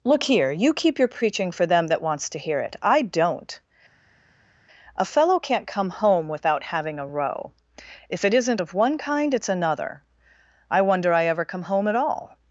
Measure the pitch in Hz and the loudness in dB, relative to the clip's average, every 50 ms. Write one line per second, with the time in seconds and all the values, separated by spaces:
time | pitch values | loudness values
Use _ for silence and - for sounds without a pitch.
0 | _ 233 294 277 - - 262 190 135 131 147 165 220 302 311 - - 330 277 - | _ 2 2 2 4 2 2 2 2 0 0 0 0 0 0 2 0 0 2 2
1 | 262 247 - - 233 214 - - 196 180 - - 175 165 175 170 165 156 160 - | 0 0 0 -2 -2 -2 -2 -2 -6 -6 0 -2 2 2 4 2 4 2 -2 0
2 | 165 156 151 147 - - - 151 135 160 151 135 117 - - - - 202 247 311 | 0 -4 -4 -4 -6 -10 -10 -8 -6 -4 -4 -4 -4 -6 -8 -4 0 2 2 2
3 | 262 180 - 160 165 175 135 - - - - - _ _ _ _ _ _ _ _ | 0 0 0 0 0 0 0 -6 -10 -16 -20 -20 _ _ _ _ _ _ _ _
4 | _ _ _ _ _ _ _ _ _ _ _ _ _ _ _ _ - - _ - | _ _ _ _ _ _ _ _ _ _ _ _ _ _ _ _ -20 -12 _ -4
5 | 190 - - 294 311 349 370 339 - - 247 208 - - - 202 196 185 170 - | -4 0 2 4 4 4 4 2 2 -2 -2 -2 -2 -4 -4 -4 -4 -4 -2 2
6 | 214 208 196 175 160 156 156 147 - 160 151 143 - - - 165 151 156 151 147 | 4 4 4 4 2 -2 -8 -2 0 0 0 0 -2 -4 -4 -4 -4 -4 -6 -8
7 | 139 143 143 147 143 131 - - - - _ _ _ _ _ - - - - - | -10 -6 -4 -2 -2 -2 -4 -6 -10 -12 _ _ _ _ _ -20 -20 -20 -20 -20
8 | - _ - 175 - 202 214 262 240 247 233 202 175 - - 190 220 262 311 294 | -10 _ -6 0 0 2 2 2 2 2 -2 -2 -4 -4 0 0 2 2 0 -2
9 | - 285 294 294 294 302 262 233 - - 190 180 170 160 151 - - - - - | -4 -4 -2 0 0 0 0 -2 0 -2 -2 0 0 0 0 -2 -4 -10 -10 -14
10 | _ _ _ _ _ _ _ _ _ _ _ _ _ _ - 190 196 196 190 180 | _ _ _ _ _ _ _ _ _ _ _ _ _ _ 2 2 4 4 2 2
11 | 175 180 170 165 165 165 165 165 165 - - 180 175 165 196 196 202 208 208 240 | 2 2 2 4 2 2 0 -2 -4 -6 -8 -10 -6 -2 -2 0 0 0 0 0
12 | 285 311 - - - - - _ _ _ | -2 -2 -4 -6 -8 -14 -20 _ _ _